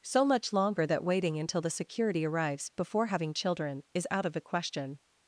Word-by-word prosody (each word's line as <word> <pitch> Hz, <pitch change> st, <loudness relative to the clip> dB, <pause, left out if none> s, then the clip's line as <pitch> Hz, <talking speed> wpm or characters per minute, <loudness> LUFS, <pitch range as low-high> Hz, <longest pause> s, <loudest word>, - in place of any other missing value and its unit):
So 265 Hz, 0 st, +4 dB
much 255 Hz, -5 st, +3 dB
longer 195 Hz, -4 st, +3 dB
that -, -, +1 dB
waiting 180 Hz, -3 st, +1 dB
until 165 Hz, +3 st, -1 dB
the 165 Hz, -, -1 dB
security 185 Hz, +1 st, -1 dB
arrives 155 Hz, -3 st, -1 dB
before 210 Hz, +5 st, 0 dB
having 170 Hz, -8 st, -1 dB
children 150 Hz, -5 st, -2 dB
is 180 Hz, 0 st, -1 dB
out 195 Hz, -1 st, 0 dB
of 175 Hz, -, 0 dB
the 160 Hz, -, -4 dB
question. 145 Hz, -5 st, -4 dB
175 Hz, 195 wpm, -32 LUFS, 155-195 Hz, -, So